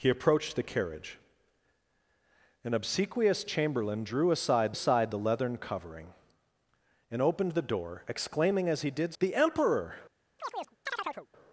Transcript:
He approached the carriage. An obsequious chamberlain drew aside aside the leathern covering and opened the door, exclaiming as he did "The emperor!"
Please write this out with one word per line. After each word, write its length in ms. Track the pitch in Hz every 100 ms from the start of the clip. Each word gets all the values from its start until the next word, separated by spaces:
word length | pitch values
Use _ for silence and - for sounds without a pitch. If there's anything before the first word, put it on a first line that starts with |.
He 80 | 131
approached 460 | 123 - 156 -
the 80 | -
carriage. 560 | - 123 90 78 - - _ _ _ _ _ _ _ _ _ _ _ _ _ _
An 100 | 120
obsequious 720 | 113 - - 196 240 214 185
chamberlain 600 | - - 151 131 104 107
drew 280 | 107 123 175
aside 420 | 160 - 120 110
aside 400 | 107 - 120 110
the 80 | 107
leathern 400 | 110 117 123 120
covering 560 | - 95 87 80 87 - _ _ _ _ _ _ _ _ _
and 100 | 117
opened 340 | 143 165 190
the 160 | 165 123
door, 340 | 104 85 90 -
exclaiming 600 | - - 151 175 196 175
as 140 | 151
he 100 | 147
did 240 | 131 170 -
"The 160 | 190 190
emperor!" 640 | 320 311 262 127 85 - - _ _ _ 571 453 302 _ 539 480 359 247 147 - -